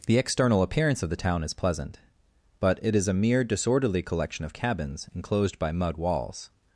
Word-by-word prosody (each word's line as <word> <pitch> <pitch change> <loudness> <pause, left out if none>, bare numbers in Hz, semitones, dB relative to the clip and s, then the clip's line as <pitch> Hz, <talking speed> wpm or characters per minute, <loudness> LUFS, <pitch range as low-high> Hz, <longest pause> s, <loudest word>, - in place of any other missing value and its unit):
The 115 - +5
external 125 -6 +4
appearance 135 +8 +1
of 80 - -3
the 85 - -4
town 90 -3 0
is 75 - -4
pleasant, - - -3 0.6
but 95 -1 +2
it 110 -1 +1
is 105 -2 +3
a 100 - +2
mere 115 +7 +3
disorderly 115 -1 +1
collection 80 -2 -4
of 75 - -11
cabins 85 -10 -4
enclosed 100 +2 -1
by 80 - -1
mud 85 -1 -2
walls. 80 -7 -3
95 Hz, 185 wpm, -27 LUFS, 85-115 Hz, 0.6 s, The